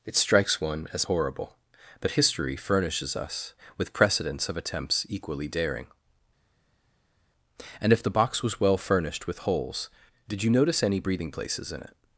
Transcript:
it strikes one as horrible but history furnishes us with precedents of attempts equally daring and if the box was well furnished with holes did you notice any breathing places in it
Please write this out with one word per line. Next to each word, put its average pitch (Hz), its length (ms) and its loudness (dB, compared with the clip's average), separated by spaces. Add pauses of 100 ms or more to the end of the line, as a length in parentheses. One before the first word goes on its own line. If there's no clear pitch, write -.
it - 120 -10
strikes - 460 4
one 78 320 -4
as - 120 -2
horrible 78 540 -2 (440)
but - 120 -2
history 67 440 0
furnishes 87 580 0
us - 380 -8 (240)
with - 160 -2
precedents 80 560 2
of 82 80 -6
attempts - 520 -4
equally 76 380 -6
daring 73 400 -2 (1900)
and 107 100 4
if 113 120 8
the 101 80 0
box 110 320 0
was 113 180 -2
well 98 160 6
furnished 87 500 0
with 85 120 -6
holes - 500 -2 (400)
did 101 140 -4
you 113 80 4
notice 143 320 4
any 101 160 2
breathing 85 320 -2
places - 420 -8
in 65 80 -10
it - 140 -18 (220)